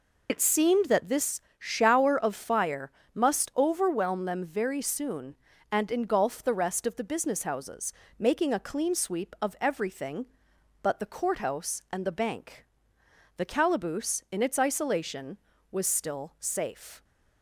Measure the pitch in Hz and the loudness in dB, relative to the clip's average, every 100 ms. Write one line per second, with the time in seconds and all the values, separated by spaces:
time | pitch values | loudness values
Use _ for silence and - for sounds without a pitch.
0 | _ _ - 427 - - 330 381 339 202 | _ _ -6 0 2 4 6 6 6 2
1 | 175 277 - - _ _ - - 220 254 | 4 0 0 -6 _ _ -8 4 6 6
2 | 269 285 220 202 - 226 175 139 135 _ | 6 4 0 -2 0 2 2 -2 -8 _
3 | _ 196 247 294 - - 294 330 381 262 | _ 2 2 4 0 2 2 4 2 2
4 | 185 185 185 180 175 185 240 285 - - | 0 -2 -2 -4 -4 -2 -2 -2 -4 -4
5 | 294 156 131 - _ _ _ 214 214 240 | -4 -4 -8 -16 _ _ _ -2 0 -2
6 | 226 208 220 - - 196 175 - 240 - | 2 4 2 2 -2 0 0 0 -4 -6
7 | 202 320 311 196 170 135 147 - - - | -4 -2 -2 -2 -2 -4 -6 -10 -10 -12
8 | - _ 220 311 311 202 - 285 330 359 | -20 _ 0 2 0 -2 -2 -2 0 0
9 | - 170 202 - 208 - 254 277 196 - | -2 -4 -6 -4 -4 0 -2 0 -6 -4
10 | 135 160 254 _ _ _ _ _ 196 - | -6 -6 -10 _ _ _ _ _ -2 0
11 | 202 - 359 370 165 143 - - _ 190 | -6 -2 -2 0 -2 -4 -6 -8 _ -4
12 | 185 165 226 127 - - _ _ _ _ | -4 -2 -2 -4 -12 -20 _ _ _ _
13 | _ _ _ - 180 285 330 320 170 170 | _ _ _ -8 -4 2 2 2 -2 -4
14 | - - _ 190 254 - 269 - 294 180 | -4 -6 _ -2 0 2 0 0 -2 -2
15 | 160 135 135 196 _ _ _ 190 185 - | -4 -10 -12 -14 _ _ _ -4 -2 -2
16 | 160 143 151 _ - - 220 - - - | -4 -8 -10 _ -6 -2 -4 -6 -20 -20
17 | _ _ _ _ | _ _ _ _